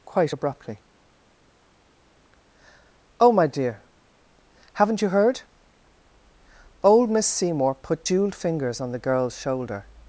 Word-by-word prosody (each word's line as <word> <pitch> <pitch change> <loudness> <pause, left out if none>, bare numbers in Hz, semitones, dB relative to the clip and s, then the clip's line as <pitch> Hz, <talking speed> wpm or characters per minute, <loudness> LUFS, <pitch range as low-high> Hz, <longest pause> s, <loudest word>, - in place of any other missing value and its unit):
quite - - -1
abruptly. - - -8 2.4
"Oh, 240 0 +8
my 180 -6 +4
dear! 125 -7 -5 0.9
Haven't 210 +1 +2
you 210 - +1
heard?" 205 +7 +2 1.4
Old 220 +4 +6
Miss 220 -1 +2
Seymour 145 -8 0
put 165 +4 -6
jewelled 190 +3 0
fingers 140 -8 -4
on 125 -1 -6
the 125 - -7
girl's 130 0 -2
shoulder. 125 -7 -6
165 Hz, 105 wpm, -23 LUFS, 130-205 Hz, 2.4 s, Oh